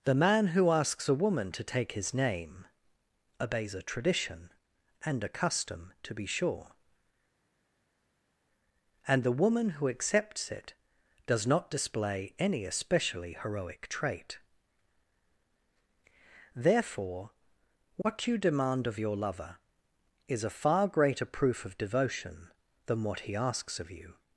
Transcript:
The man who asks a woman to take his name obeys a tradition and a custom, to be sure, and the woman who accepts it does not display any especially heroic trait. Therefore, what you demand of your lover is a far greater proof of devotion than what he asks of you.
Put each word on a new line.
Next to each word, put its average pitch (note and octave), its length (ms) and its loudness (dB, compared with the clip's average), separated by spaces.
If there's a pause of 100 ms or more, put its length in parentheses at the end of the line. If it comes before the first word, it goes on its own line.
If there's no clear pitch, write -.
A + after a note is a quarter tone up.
The C3+ 120 4
man G3+ 320 6
who F3 240 6
asks - 360 2
a C#3+ 60 6
woman C#3 380 2
to - 120 -8
take - 280 -2
his - 200 -4
name F#2 540 -2 (760)
obeys A2 360 -4
a F#2 80 -6
tradition A#2 680 -2 (560)
and C3+ 180 0
a G2 60 -4
custom, - 720 -4
to - 140 -10
be G#2 100 -4
sure, G2 460 -2 (2250)
and C3 160 4
the B2 160 2
woman A3+ 320 2
who D3 160 -2
accepts - 640 0
it - 240 -12 (540)
does A2 180 2
not D3+ 240 2
display G2+ 720 -2
any E3+ 240 0
especially F2+ 760 -2
heroic G2+ 480 -6
trait. - 500 -4 (2250)
Therefore, G#2 760 2 (640)
what - 320 -2
you A#3+ 100 2
demand C3+ 520 2
of G#2+ 100 -4
your G#2+ 180 0
lover F2 420 -4 (680)
is A#2 160 -2
a G#2+ 160 -4
far F#3 300 2
greater C#3+ 380 2
proof - 380 0
of F#2+ 140 -12
devotion G2 680 -2 (380)
than A2+ 180 0
what G#2 260 -4
he G2+ 60 -2
asks A#2+ 420 -2
of F2 140 -10
you. E2 220 -16 (220)